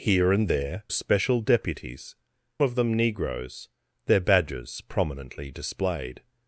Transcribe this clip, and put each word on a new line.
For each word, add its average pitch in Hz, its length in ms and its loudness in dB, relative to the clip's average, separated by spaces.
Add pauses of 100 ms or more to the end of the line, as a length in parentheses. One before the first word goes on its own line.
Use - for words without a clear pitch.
Here 92 300 4
and 101 160 4
there 73 420 0
special 110 500 0
deputies, 82 760 -2 (440)
of 127 140 0
them 117 180 2
negroes, 87 720 -2 (380)
their 101 160 4
badges 78 680 0
prominently 71 640 -4
displayed. 73 720 -4 (280)